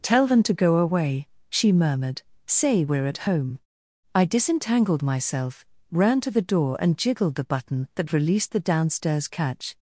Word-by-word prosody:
"Tell 255 +4 +4
them 250 -4 +5
to 215 0 +1
go 170 -2 +3
away," 160 -5 0 0.2
she 220 - +3
murmured. 140 -7 +1 0.2
"Say 260 - +3
we're 140 -2 -1
at 140 +8 -4
home." 135 -8 -1 0.6
I 185 -1 +5
disentangled 230 - +1
myself, 130 -1 -3 0.3
ran 210 +10 +3
to 265 - -4
the 230 - +2
door 165 -9 -1
and 170 -3 +1
jiggled 215 - 0
the 145 - -4
button 130 -1 -4
that 170 -4 -5
released 170 +10 +1
the 215 - 0
downstairs 160 -3 -1
catch. 150 -7 -5
165 Hz, 165 wpm, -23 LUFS, 140-210 Hz, 0.6 s, them